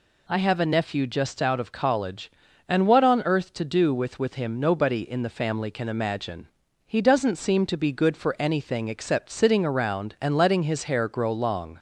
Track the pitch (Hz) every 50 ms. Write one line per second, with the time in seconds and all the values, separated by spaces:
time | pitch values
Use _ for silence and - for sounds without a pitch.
0 | _ _ _ _ _ - 175 185 190 196 185 170 170 156 151 165 160 - - 143
1 | 135 127 - 143 139 - - - 147 131 131 123 120 - - - - 135 120 107
2 | 101 92 95 - - - _ _ _ _ _ _ _ - 180 185 190 202 233 262
3 | 262 254 247 240 - 170 185 190 180 - _ - 170 139 170 180 180 156 135 123
4 | 127 123 - - 131 127 - 139 123 113 113 120 139 160 180 151 147 135 123 113
5 | 98 - 123 127 120 117 - - 127 110 110 110 110 107 - - 123 113 110 113
6 | 110 104 101 101 - - 85 85 78 - _ _ _ _ _ _ _ _ - 226
7 | 196 254 269 269 269 254 180 - - - 190 190 190 - 180 151 156 151 131 -
8 | 160 160 151 - - 160 - - 143 151 160 147 - - 127 117 113 110 113 -
9 | - - 151 120 _ - - - 220 220 226 208 180 151 135 131 120 107 98 98
10 | 101 107 - _ - 147 143 151 170 185 196 185 160 151 160 143 - - 139 120
11 | 113 110 - 123 117 113 113 110 120 117 104 90 85 80 82 90